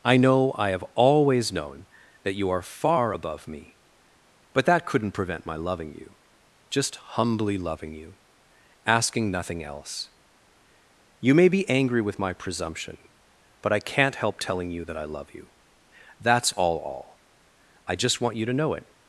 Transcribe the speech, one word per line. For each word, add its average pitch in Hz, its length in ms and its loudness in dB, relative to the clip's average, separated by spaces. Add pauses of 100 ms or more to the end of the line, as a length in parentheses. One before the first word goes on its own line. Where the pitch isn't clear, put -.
I 123 140 6
know 131 400 6
I 104 140 2
have 92 120 -2 (120)
always 131 560 4
known 76 340 -8 (380)
that 98 100 -2
you 98 160 0
are 90 140 0
far 131 500 0
above 80 360 -8
me. - 320 -16 (760)
But 131 120 0
that 175 200 2
couldn't 104 260 -2
prevent 87 340 -6
my 80 100 -6
loving 82 380 -6
you - 220 -20 (540)
just - 280 -4
humbly 110 600 -2
loving 80 380 -8
you, 80 200 -18 (680)
asking 113 460 2
nothing 87 320 -4
else. - 480 -12 (1080)
You 127 140 4
may 175 140 8
be 185 200 2
angry 127 320 2
with 101 200 -2
my 95 120 0
presumption, 87 640 -8 (640)
but 104 120 0
I 104 80 2
can't 135 340 0
help - 260 -4
telling 90 300 -4
you 85 160 -8
that 82 100 -10
I 78 80 -6
love 76 300 -12
you. - 140 -18 (720)
That's 120 320 2
all 87 260 0
all. 71 460 -12 (640)
I 90 80 -2
just 123 260 -2
want 120 140 -2
you 110 100 -2
to 123 80 -2
know 139 200 -2
it." - 160 -10 (180)